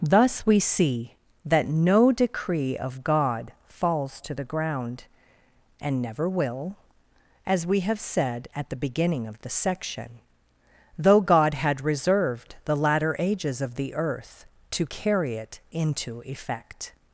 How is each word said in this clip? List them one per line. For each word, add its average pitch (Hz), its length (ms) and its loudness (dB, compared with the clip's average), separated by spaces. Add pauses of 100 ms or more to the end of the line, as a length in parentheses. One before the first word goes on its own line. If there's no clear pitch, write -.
Thus 196 440 4
we 214 140 6
see 131 540 0 (320)
that 147 220 2
no 180 440 6
decree 170 640 0
of 127 280 -8
God 123 500 0 (140)
falls 156 540 -4
to - 120 -10
the 135 100 -6
ground, 135 600 -4 (760)
and 135 220 -2
never 123 260 -4
will, 165 500 -4 (680)
as 175 220 0
we 196 140 2
have 202 180 -2
said 127 560 -2
at 143 140 -6
the 139 60 -6
beginning 143 500 -2
of 107 160 -12
the - 80 -12
section, 117 680 -6 (760)
though 196 220 6
God 160 360 4
had 139 280 -2
reserved 151 720 0 (100)
the 151 100 0
latter 151 420 2
ages 165 420 -2
of 123 160 -4
the 135 200 -6
earth 139 500 -6 (260)
to 165 140 -2
carry 170 520 -2
it 110 240 -12 (120)
into 147 540 -4
effect. - 680 -10 (220)